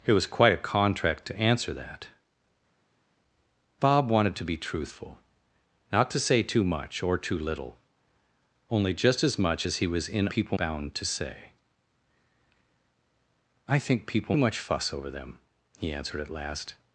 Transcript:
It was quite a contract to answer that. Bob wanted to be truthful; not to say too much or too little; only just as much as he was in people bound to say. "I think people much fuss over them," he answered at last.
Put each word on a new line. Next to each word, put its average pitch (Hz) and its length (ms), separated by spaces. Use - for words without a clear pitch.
It 120 80
was 98 120
quite 117 280
a 82 40
contract 98 680
to 92 120
answer 110 360
that. - 340
Bob 139 300
wanted 107 280
to 90 80
be 82 120
truthful; - 640
not 113 180
to 143 80
say 123 240
too 104 220
much 82 380
or 90 160
too 90 200
little; 71 400
only 101 220
just - 300
as 147 140
much 82 300
as 87 140
he 92 100
was 85 200
in 98 220
people 104 280
bound 78 380
to - 100
say. - 460
"I 143 120
think 120 280
people 104 300
much 123 220
fuss - 340
over 69 180
them," 65 280
he 80 140
answered 71 280
at 73 100
last. 76 440